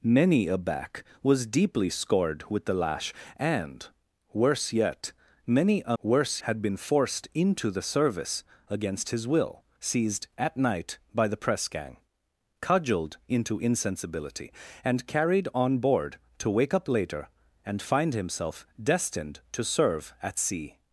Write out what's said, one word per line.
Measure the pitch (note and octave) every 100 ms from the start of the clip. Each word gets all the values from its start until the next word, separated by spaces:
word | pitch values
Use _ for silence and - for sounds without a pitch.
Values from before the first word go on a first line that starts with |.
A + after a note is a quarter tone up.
Many | A#2 B2 F#3 C#3+ E2+
a | F#2
back | F2 C#2+ C2 - - -
was | C3+ C3+
deeply | A2+ A#2+ G3+ B2 F#2
scored | - - G2 E2 D#2 -
with | G#2
the | -
lash, | F#2+ E2 D2+ - - - -
and, | D3+ C#3 D2+ B1+ - _ _ _ _
worse | G#2+ B2 C#3 -
yet, | A2+ G2+ - - _ _ _
many | - B2 F#3+ G3+
a | - A#2
worse | G#2 C3 C#3+ -
had | - A2
been | G#2 G2
forced | - D3 B2 - - D#3
into | F#3+ F#3+ A2
the | F#2
service | - C#3+ D3 F2+ C2+ - _ _ _
against | G#2 G#2 G2 -
his | A#2 A#2
will, | D#3+ G#2+ - _ _
seized | - B2 A2 G2+ - -
at | D3 -
night | C3 F2+ - - _
by | A#2 A2
the | G#2+
press | - G#2 -
gang, | D#2+ C2+ B1 _ _ _ _ _ _
cudgeled | - F#3 C#3+ F#2 D#2 - -
into | B2 A2 G#2+
insensibility | A#2 A#2 G2+ F#2 F2 D#2+ C#2+ - - - - -
and | B2+ B2 -
carried | D#3 D#3+ F#3+ F3
on | B2+ B2+ C3
board | C3 A2+ D2 - _ _
to | A2+
wake | G2+ C#3
up | F#3+ -
later | A#2 F2 D2+ C#2+ _ _ _
and | - G2+
find | - C3+ D#3+
himself | A2+ F2+ - E2 - - -
destined | A2+ F3 - F#2 D2+ D2 _
to | -
serve | A2+ - C#3 D#2+ - -
at | G2 -
sea. | - F2+ D2 _ _